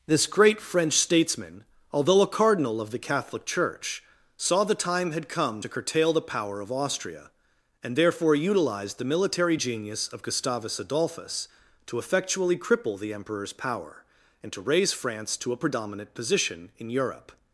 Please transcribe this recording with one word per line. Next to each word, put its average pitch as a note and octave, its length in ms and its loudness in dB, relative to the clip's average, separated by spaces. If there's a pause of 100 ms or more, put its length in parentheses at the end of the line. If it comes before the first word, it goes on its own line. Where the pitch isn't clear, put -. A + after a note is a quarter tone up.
This D#3 180 4
great G#3+ 340 6
French E3 340 0
statesman, A2 680 2 (300)
although F3 280 6
a F#3+ 60 6
cardinal D#3 540 2
of G#2+ 80 -6
the A#2 80 -6
Catholic B2 480 -4
Church, - 580 -4 (320)
saw F#3 280 2
the G#3 100 2
time F3+ 380 0
had D#3 180 -6
come A#2+ 320 -2
to G#2+ 140 -8
curtail D#3+ 420 2
the D#3 80 4
power G#2 400 -6
of G2+ 100 -10
Austria, B2 600 -4 (520)
and A#2+ 140 -4
therefore E3 380 4
utilized D3 640 0
the B2 80 -4
military E3+ 500 0
genius A2 540 -4
of A#2 120 -12
Gustavus A#2 600 -4
Adolphus C3+ 680 -4 (400)
to A#2 100 -4
effectually F3+ 600 0
cripple F3 420 0
the G#2+ 140 -6
Emperor's G2+ 400 -8
power, G2 500 -6 (400)
and A2 80 -12
to G2+ 100 -10
raise D#3+ 300 2
France G#2+ 460 -6
to B2+ 160 -4
a B2 40 -4
predominant G#2+ 560 -4
position A2 640 -2
in A2+ 120 -10
Europe. A#2 420 -2 (240)